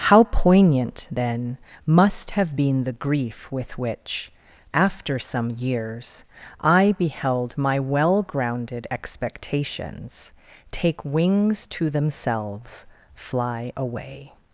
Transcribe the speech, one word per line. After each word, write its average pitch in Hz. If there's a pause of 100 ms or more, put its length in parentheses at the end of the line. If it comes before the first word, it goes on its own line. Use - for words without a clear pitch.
How 214
poignant, 180
then, 120 (280)
must 175
have 170
been 135
the 123
grief 139
with 131
which, - (400)
after -
some 120
years, 117 (380)
I 190
beheld 127
my 139
well 147
grounded 120
expectations - (400)
take -
wings 190
to 160
themselves 117 (260)
fly 123
away! 135 (220)